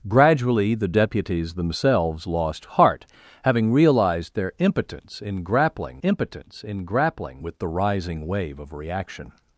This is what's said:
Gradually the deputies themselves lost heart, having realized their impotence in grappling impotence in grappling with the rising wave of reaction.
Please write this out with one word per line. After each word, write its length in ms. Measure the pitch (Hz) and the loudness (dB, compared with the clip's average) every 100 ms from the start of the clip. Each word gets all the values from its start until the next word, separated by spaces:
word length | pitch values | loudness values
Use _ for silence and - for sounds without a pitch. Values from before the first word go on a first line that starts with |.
| 101 | 2
Gradually 640 | 117 147 156 123 117 101 | 6 6 6 2 2 2
the 140 | 113 98 | 0 2
deputies 640 | 104 107 110 95 87 82 | 2 2 0 -2 -4 -4
themselves 720 | 85 85 - 135 113 82 80 | -4 -4 0 2 2 0 -4
lost 400 | 92 85 80 - | -6 -2 -2 -6
heart, 400 | - - 147 - - _ - _ | -4 4 4 4 -14 _ -20 _
having 280 | 131 117 110 | 0 2 2
realized 640 | 127 160 127 95 85 85 | 4 6 6 2 0 -4
their 200 | - 92 - | -4 -6 0
impotence 640 | 185 - - - - - | 0 0 -6 -12 -16 -12
in 220 | 104 98 | -8 -8
grappling 600 | 87 120 151 - 73 64 | -2 0 0 -2 -10 -4
impotence 640 | 180 196 113 - - - | -2 -2 -4 -8 -18 -16
in 220 | 107 101 | -10 -8
grappling 580 | 87 113 160 - 73 67 | -2 0 0 -2 -12 -8
with 180 | 82 - | -12 -6
the 80 | 87 | -4
rising 600 | 85 101 101 85 80 78 | 0 0 0 -4 -8 -4
wave 320 | 98 85 71 | -4 -4 -10
of 140 | 71 | -12
reaction. 580 | 71 76 90 - - 67 _ _ | -10 -6 -6 -8 -12 -18 _ _